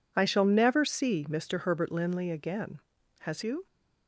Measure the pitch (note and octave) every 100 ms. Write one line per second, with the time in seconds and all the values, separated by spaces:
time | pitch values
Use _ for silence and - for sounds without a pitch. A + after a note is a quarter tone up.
0 | _ - G3 G#3 G3 G#3 A#3+ D4+ C#4+ -
1 | C4 F3+ D3+ D#3 - F3+ F3+ E3 E3+ E3+
2 | F3 F3+ F3+ D#3+ D#3+ G3+ F3+ - _ _
3 | _ _ - D#3 A3 D4+ G4 _ _ _